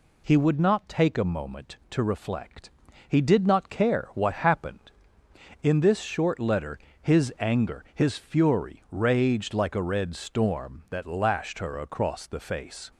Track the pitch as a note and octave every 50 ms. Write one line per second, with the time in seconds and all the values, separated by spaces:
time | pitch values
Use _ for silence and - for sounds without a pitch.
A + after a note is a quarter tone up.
0 | _ _ _ _ _ - D3+ D3 C#3+ D#3+ D3+ C#3+ E3+ F#3 G#3+ G#3 _ - - -
1 | E3 D#3 - B2+ G2+ F2+ E2+ D#2+ C#2+ - - C#2+ C2+ - - _ _ _ - C3
2 | A#2+ G#2 G2 - - - F#2+ C#2+ - - _ - - - _ _ _ - _ -
3 | - _ - C#3+ C#3 A#2+ F#3+ A3+ F#3+ F#3+ F#3+ F#3+ - - - - G3 A#3+ F#3+ G#2
4 | - - - G2 G2+ G2+ G2 - - E3 D#3 - - C#2 - - _ - _ _
5 | _ _ _ _ _ _ _ - - - - _ - D3 D3+ D3+ D3+ G3 G#3+ -
6 | - - - - D#3+ F3+ - - A#2 A2+ A2 F#2+ D2 D2 D2 - - - _ _
7 | - - D3+ E3 C#3+ B2 - - A2 A2 A#2 B2 A2+ F2 D2 C2+ - _ _ -
8 | - C#3+ - - - _ - D#3 D#3+ D#3 C3 G2 C#2+ - - - _ _ - F#2
9 | A2 A#2+ B2+ B2 B2+ B2+ B2 A2+ G#2 - - G#2 G#2 F2 - G#2 F2+ F2 G2 G2+
10 | G2 F2 D#2+ - - - _ A2+ A2+ G#2 E2+ C2+ B1+ C2 C2 D#2 - _ - F2+
11 | F2 E2 E2 F#2 G#2 A2 G#2 - - - - - G2 D2+ D2 D2 D2+ - - -
12 | A2 E2 - - - - - D#2 - - G2 D2 - - - - - - _